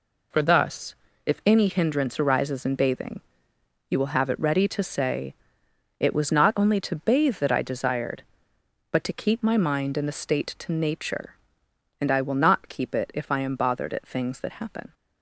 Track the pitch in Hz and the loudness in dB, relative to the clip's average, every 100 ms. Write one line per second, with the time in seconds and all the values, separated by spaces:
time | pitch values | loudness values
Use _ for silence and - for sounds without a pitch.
0 | _ _ _ 156 151 165 - - - - | _ _ _ 0 4 4 2 -6 -14 -18
1 | _ _ - - - 220 202 - 165 143 | _ _ -2 0 4 4 4 2 0 0
2 | 131 - 143 135 139 135 135 135 135 127 | -2 0 2 2 0 -2 -2 2 0 0
3 | - - _ _ _ _ _ _ _ 135 | -6 -12 _ _ _ _ _ _ _ -2
4 | 139 143 135 - 151 165 196 - 185 - | 0 0 0 0 0 2 0 -2 -4 -2
5 | 131 127 135 - _ _ _ _ _ _ | -2 -2 -8 -14 _ _ _ _ _ _
6 | 147 - 147 156 165 - 208 208 - 156 | 0 0 2 4 4 4 2 2 -2 -4
7 | - 269 302 214 139 127 127 127 131 127 | 2 2 2 0 0 0 -2 -4 -2 -2
8 | 117 - - _ _ _ _ _ _ 160 | -6 -10 -16 _ _ _ _ _ _ -2
9 | - - - 226 220 226 160 139 139 139 | -2 -2 0 0 2 2 2 0 -2 -2
10 | 147 - - 147 - - - 160 156 127 | -4 -6 -2 -2 -2 -10 -6 -2 -2 -4
11 | - - - - _ _ _ _ _ _ | -6 -8 -8 -20 _ _ _ _ _ _
12 | 143 135 135 135 160 - - - 127 120 | 0 0 0 2 4 2 -2 -8 -4 -2
13 | 98 - - 135 135 131 127 123 76 - | -2 -6 -4 -4 -2 -2 -2 -2 -4 -6
14 | - 127 127 127 - - 226 - - _ | -6 -6 -6 -6 -10 -8 -10 -10 -14 _
15 | _ _ | _ _